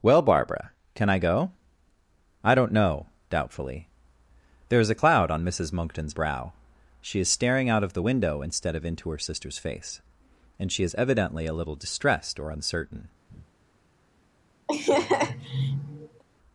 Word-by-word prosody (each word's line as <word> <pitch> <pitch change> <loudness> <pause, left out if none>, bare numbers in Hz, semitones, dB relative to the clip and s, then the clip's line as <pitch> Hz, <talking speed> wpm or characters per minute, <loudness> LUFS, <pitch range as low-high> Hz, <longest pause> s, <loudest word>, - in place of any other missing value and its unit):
"Well, - - +8
Barbara, - - +2 0.2
can 100 - +3
I 95 - +3
go?" 90 - +2 0.9
"I 120 +5 +7
don't 125 -3 +4
know" 90 -8 +2 0.2
doubtfully. 70 +5 -5 0.8
There 120 - +6
is 110 -1 +4
a 110 - +1
cloud - - +6
on 80 +1 -1
Missus 90 -3 -3
Monkton's 80 -3 -6
brow, 75 -5 -3 0.5
she 95 - -3
is 90 - +2
staring 125 0 +3
out 110 -2 +3
of 90 - -4
the - - -3
window 115 - +1
instead 85 +2 -3
of 80 +1 -5
into 85 0 -7
her 75 - -7
sister's 75 - -6
face, - - -9 0.6
and 95 -2 -4
she 95 - +1
is 85 - -2
evidently 125 - +1
a 80 - -4
little 80 -1 -6
distressed 70 - -1
or 75 - -8
uncertain. 75 -1 -5
85 Hz, 140 wpm, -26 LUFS, 80-105 Hz, 0.9 s, Well